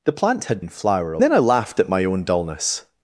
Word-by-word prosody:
The 150 Hz, -, +2 dB
plant 205 Hz, +11 st, -1 dB
had 115 Hz, -6 st, -4 dB
in 85 Hz, -, -12 dB
flower 90 Hz, -3 st, -2 dB
a 80 Hz, -, -7 dB
then -, -, +5 dB
I -, -, +6 dB
laughed 120 Hz, -2 st, +2 dB
at -, -, +3 dB
my 95 Hz, 0 st, 0 dB
own 95 Hz, -1 st, -2 dB
dullness. 85 Hz, -3 st, -2 dB
95 Hz, 255 wpm, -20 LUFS, 85-120 Hz, -, I